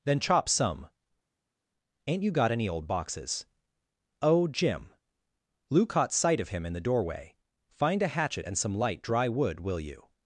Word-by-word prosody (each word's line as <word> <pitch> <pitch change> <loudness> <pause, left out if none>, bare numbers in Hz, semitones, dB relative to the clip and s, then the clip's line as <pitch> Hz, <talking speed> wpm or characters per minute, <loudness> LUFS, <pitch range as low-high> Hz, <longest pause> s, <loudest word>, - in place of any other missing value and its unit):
"Then 145 0 +2
chop - - +3
some! - - +1 1.2
Ain't 170 +7 -1
you 210 - +1
got 145 - +3
any 115 -3 -1
old 80 -2 -6
boxes? - - -4 0.8
Oh, 165 +3 +5
Jim!" 140 -7 -1 0.8
Lou 180 +11 +5
caught 165 -6 +1
sight 165 -2 +3
of - - -5
him 90 -4 -5
in 85 0 -6
the 85 +6 -6
doorway. 115 -10 -2 0.3
"Find 190 +8 0
a - - +2
hatchet 155 -2 -2
and 100 - -5
some 100 -3 0
light, 120 +1 -1
dry 120 +1 +1
wood, 125 -6 -1
will 95 -3 -4
you?" 75 -2 -13
125 Hz, 170 wpm, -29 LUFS, 100-160 Hz, 1.2 s, Oh